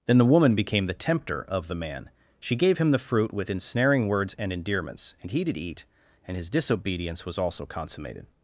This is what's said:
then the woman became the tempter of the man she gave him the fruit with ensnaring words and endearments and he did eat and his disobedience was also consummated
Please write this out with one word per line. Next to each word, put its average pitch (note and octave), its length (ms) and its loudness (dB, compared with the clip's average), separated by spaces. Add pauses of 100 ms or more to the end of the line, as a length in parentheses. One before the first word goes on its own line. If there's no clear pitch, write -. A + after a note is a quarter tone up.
then B2 120 6
the B2 80 10
woman C3+ 300 8
became G2+ 320 0
the F2+ 60 -2
tempter F#2 500 -2
of F2+ 240 -4
the F2 80 -6
man D#2 340 -8 (300)
she - 160 -2
gave F3+ 240 2
him D#3+ 140 2
the C3 60 4
fruit A2 360 0
with G2 160 -4
ensnaring A#2+ 580 2
words G2 300 0
and G2 140 -4
endearments F2+ 720 -4
and F2+ 100 -10
he E3 120 -2
did C3+ 140 -4
eat D#2+ 280 -10 (400)
and F#2 120 -6
his F2 120 -8
disobedience F#2 760 -2
was F2+ 120 -6
also E2+ 280 -4
consummated C#2 600 -10 (180)